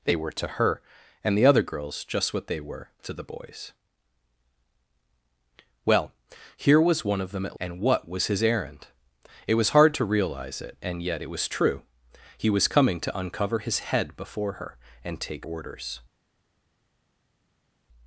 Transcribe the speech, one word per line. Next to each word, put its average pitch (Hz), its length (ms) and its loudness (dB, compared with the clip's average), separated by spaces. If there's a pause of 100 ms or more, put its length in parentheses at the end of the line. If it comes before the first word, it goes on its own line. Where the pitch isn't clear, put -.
They 87 100 2
were 80 180 -4
to - 140 -4
her 101 340 0 (420)
and 101 140 2
the 110 80 6
other 135 160 6
girls 73 420 -6
just - 300 -2
what 98 140 -6
they 82 120 -4
were 73 300 -12 (140)
to - 100 -8
the 76 100 -10
boys. - 500 -14 (2000)
Well, 104 260 2 (460)
here 147 240 6
was 165 240 2
one 101 160 0
of 92 100 -6
them 95 140 -4
at - 140 -10
and 87 200 -6
what 110 280 0
was 92 180 -2
his 101 160 0
errand? 92 460 -2 (580)
It 110 80 2
was 113 160 2
hard 151 240 8
to 135 100 0
realize 82 580 -2
it, - 200 -12
and 87 200 -4
yet 85 200 -4
it 80 80 -8
was 82 180 -4
true; - 340 0 (540)
he 110 140 2
was 101 180 2
coming 107 320 4
to - 180 -4
uncover 101 420 -2
his - 180 -2
head 104 360 -2
before - 420 -6
her - 200 -12 (260)
and 85 200 -8
take - 240 -8
orders. - 580 -10 (2000)